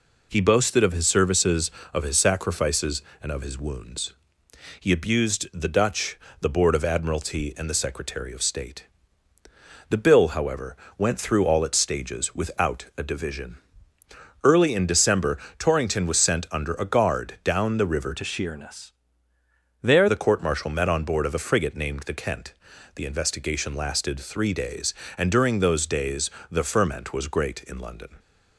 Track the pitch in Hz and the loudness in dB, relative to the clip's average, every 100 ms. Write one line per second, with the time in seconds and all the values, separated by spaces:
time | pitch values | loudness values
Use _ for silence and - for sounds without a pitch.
0 | _ _ _ 107 95 113 135 127 104 85 | _ _ _ 2 6 6 4 4 4 2
1 | 80 101 92 95 95 82 78 - - 78 | 2 4 4 2 2 0 -2 -8 -6 -4
2 | 71 69 101 95 - 87 78 73 80 69 | 0 2 2 2 -2 -2 0 0 -2 -6
3 | - - 76 71 67 65 73 64 60 64 | -10 -12 -8 -6 -8 -8 -8 -8 -10 -10
4 | - _ _ _ _ - - - 95 87 | -10 _ _ _ _ -20 -20 -6 0 0
5 | 101 113 113 107 - 85 82 87 104 - | 2 2 2 -2 -6 -6 0 2 2 0
6 | - - - - 76 71 87 80 82 82 | -6 -10 -20 -6 -2 4 4 4 0 -2
7 | 80 78 - 82 73 - 80 76 67 64 | -2 -4 -4 -4 -6 -6 -4 -4 -4 -8
8 | 69 - 64 62 - - 60 - - _ | -10 -10 -10 -4 -4 -4 -10 -14 -20 _
9 | _ _ _ _ - _ - - _ 110 | _ _ _ _ -20 _ -20 -20 _ 2
10 | 165 139 82 80 71 65 65 - - - | 8 8 8 0 -4 -6 -10 -14 -20 -2
11 | 104 - - 110 85 80 80 - - 71 | -2 -2 2 4 6 4 2 0 0 -4
12 | 62 58 - - 85 - 82 60 - - | -6 -6 -6 -4 -6 0 -2 -2 -12 -10
13 | 78 73 78 69 62 62 _ - - _ | -6 -6 -6 -8 -12 -16 _ -20 -20 _
14 | _ - - _ 123 170 165 104 90 85 | _ -20 -20 _ 6 6 4 2 2 2
15 | - 98 73 71 - - - 160 113 107 | 4 2 0 -4 -10 -2 2 2 0 -2
16 | 85 82 - 82 - 78 78 76 98 123 | 0 2 2 0 -2 -6 -4 -4 0 4
17 | 104 65 58 - - 87 110 110 98 76 | 4 2 -6 -4 -2 0 0 0 0 0
18 | 69 - 98 - 90 76 - - - _ | -4 -8 -8 -4 -6 -6 -14 -18 -20 _
19 | _ _ _ _ _ _ _ _ 110 156 | _ _ _ _ _ _ _ _ 4 6
20 | 202 214 - 107 82 73 76 78 90 82 | 6 4 2 2 0 -2 -2 0 2 0
21 | 80 78 73 78 - 135 76 78 73 73 | 0 0 0 -4 0 0 0 -4 -6 -6
22 | - 76 - 73 - _ - - - - | -10 -8 -8 -8 -12 _ -20 -20 -18 -10
23 | 73 71 78 - 73 76 - 71 73 73 | -6 -4 -4 -4 -6 -4 -4 -4 -4 -4
24 | - 69 - 104 110 78 62 - - - | -4 -8 -8 -2 -2 -2 -4 -6 -8 -8
25 | - - 92 120 131 110 92 80 - 76 | -16 -2 2 4 2 2 2 2 0 -2
26 | 69 69 - - - 82 78 110 92 67 | -2 -4 -6 -8 -6 -4 0 0 0 -2
27 | 64 67 71 80 69 60 - 64 60 60 | -8 -8 -4 -2 -2 -6 -14 -12 -12 -14
28 | - - _ _ _ | -18 -20 _ _ _